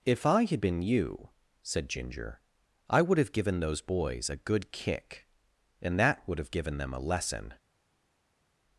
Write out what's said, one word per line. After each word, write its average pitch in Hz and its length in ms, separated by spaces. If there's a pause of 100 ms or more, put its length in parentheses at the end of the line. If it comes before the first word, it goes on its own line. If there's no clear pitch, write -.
"If 123 200
I 202 200
had 156 180
been 87 200
you," 90 500 (300)
said - 280
Ginger, 62 520 (480)
"I 139 140
would 175 160
have 123 140
given 98 260
those 78 240
boys 73 480
a 71 60
good 104 340
kick, - 560 (560)
and 90 160
that 127 300
would 82 100
have 76 140
given 78 260
them 65 160
a 64 60
lesson." 67 540 (1200)